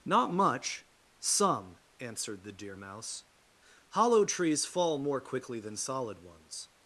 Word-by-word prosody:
"Not - - +3
much, - - +1 0.3
some," 90 -2 +3 0.2
answered 110 -5 -7
the 105 - -12
Deer 100 0 -13
Mouse. 100 +3 -10 0.6
"Hollow 220 +1 +5
trees 160 -6 +2
fall 170 -5 0
more 140 -2 -2
quickly 125 -3 -7
than 110 -1 -11
solid 110 -2 -4
ones. 85 -3 -14
115 Hz, 130 wpm, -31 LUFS, 100-145 Hz, 0.6 s, Hollow